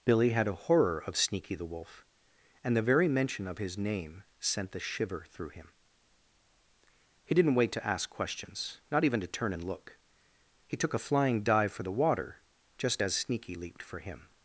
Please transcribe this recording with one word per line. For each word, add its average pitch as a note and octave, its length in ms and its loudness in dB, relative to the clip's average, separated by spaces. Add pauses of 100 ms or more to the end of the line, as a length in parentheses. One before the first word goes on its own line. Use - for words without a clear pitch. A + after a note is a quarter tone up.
Billy A#2 260 6
had A2+ 160 2
a G2+ 60 -2
horror F#2+ 520 2
of - 100 -6
Sneaky - 400 -2
the E2+ 100 -6
Wolf, E2 400 -12 (580)
and B2 120 2
the A2+ 60 4
very C3 260 4
mention C3 400 0
of F2+ 100 -6
his F#2+ 200 -4
name F#2 460 -4 (160)
sent - 320 -4
the F#2 80 -8
shiver F#2 500 -6
through D#2+ 200 -10
him. - 200 -16 (1500)
He - 120 -2
didn't D#3+ 200 6
wait A#2+ 180 4
to A2 120 -6
ask G2+ 240 -2
questions, - 720 -8 (100)
not D3+ 120 4
even A#2+ 180 2
to F2+ 60 -6
turn G#2 260 -2
and E2+ 120 -4
look. - 340 -8 (680)
He B2+ 100 -6
took - 160 -2
a A#2 60 -2
flying C3+ 440 2
dive G#2+ 280 4
for - 120 -10
the F2+ 80 -4
water A#2 460 0 (400)
just - 260 -2
as G2 140 0
Sneaky A2 400 -4
leaped E2+ 280 -10
for - 180 -10
him. - 280 -12 (160)